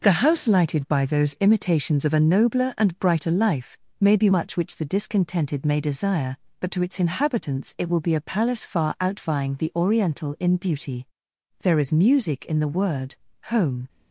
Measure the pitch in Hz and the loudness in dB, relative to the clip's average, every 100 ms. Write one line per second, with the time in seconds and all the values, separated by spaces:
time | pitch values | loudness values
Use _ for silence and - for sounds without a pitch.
0 | 208 165 262 330 - 190 165 151 139 143 | 4 4 2 2 2 2 2 0 0 -2
1 | 139 147 147 - 196 214 - 160 - 143 | 0 0 0 2 2 2 2 0 2 0
2 | 147 151 156 190 233 254 254 - 208 170 | 2 2 4 4 2 0 -2 0 -2 0
3 | 185 165 170 175 220 139 - - - _ | 0 0 0 0 0 0 -6 -20 -20 _
4 | 202 208 208 185 - - 170 - 147 196 | 2 4 4 2 0 -4 -6 -6 -2 -2
5 | - 208 180 175 143 139 147 147 147 139 | 0 -2 0 -2 -2 -2 0 0 -2 -2
6 | 196 151 131 135 - _ 175 180 180 - | -2 0 -2 -8 -16 _ -6 -4 -4 0
7 | 175 175 294 226 - 131 - - 170 170 | -2 0 -2 -2 -4 -4 -6 -6 -2 0
8 | 165 156 - 190 233 240 - 180 156 - | 0 -2 -2 -2 -2 -2 -4 -2 -2 -2
9 | 185 202 - 147 135 139 160 170 180 226 | -4 -4 -4 -2 -2 -4 -4 -2 0 2
10 | 185 151 147 - 180 180 190 147 - 123 | 0 -2 -6 -2 0 0 -2 -4 -4 -8
11 | - _ _ _ _ _ 180 156 139 156 | -10 _ _ _ _ _ 0 0 2 2
12 | 202 277 170 139 - 151 151 165 196 139 | 4 2 0 -6 -2 -2 -2 -2 -2 -2
13 | 131 - - _ - 233 160 123 127 _ | -6 -12 -20 _ -4 0 0 -2 -8 _
14 | _ | _